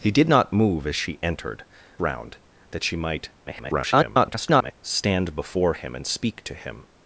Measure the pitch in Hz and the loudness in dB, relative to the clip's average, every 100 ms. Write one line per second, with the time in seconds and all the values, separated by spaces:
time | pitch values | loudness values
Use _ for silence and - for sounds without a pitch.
0 | 107 101 160 139 - 101 110 82 71 73 | 4 4 6 4 4 2 2 2 -2 -4
1 | - 71 85 82 - 55 - - - - | -6 -4 -4 -4 -8 -12 -16 -20 -20 -4
2 | 82 62 58 - _ _ _ 85 - 85 | -4 -4 -12 -18 _ _ _ -6 -4 -4
3 | 82 80 - _ - - 67 73 62 139 | -4 -6 -8 _ -16 -12 -4 -2 2 2
4 | - 131 - - - 147 - - - - | 4 2 2 -2 2 2 2 -10 -6 -2
5 | 104 92 90 76 - 92 90 78 67 62 | 2 2 0 -4 -4 2 2 0 -6 -10
6 | 69 - 120 - - - - 57 - _ | -8 -4 -4 -6 -14 -12 -12 -14 -20 _